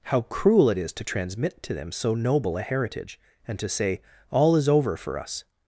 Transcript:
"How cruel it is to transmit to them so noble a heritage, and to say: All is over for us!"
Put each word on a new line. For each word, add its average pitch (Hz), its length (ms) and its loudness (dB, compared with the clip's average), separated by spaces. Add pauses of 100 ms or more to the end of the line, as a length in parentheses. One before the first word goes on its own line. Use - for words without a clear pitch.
"How 127 160 2
cruel 190 480 4
it 98 80 0
is 85 160 -4
to - 100 -10
transmit 95 600 -4
to - 100 -8
them 80 180 -6
so 113 240 -2
noble 117 420 0
a 95 60 -4
heritage, - 560 -6 (280)
and 104 120 -6
to 104 100 -6
say: 95 320 -2 (300)
All 156 240 4
is 147 120 4
over 143 300 2
for 69 220 -6
us!" - 260 -10 (240)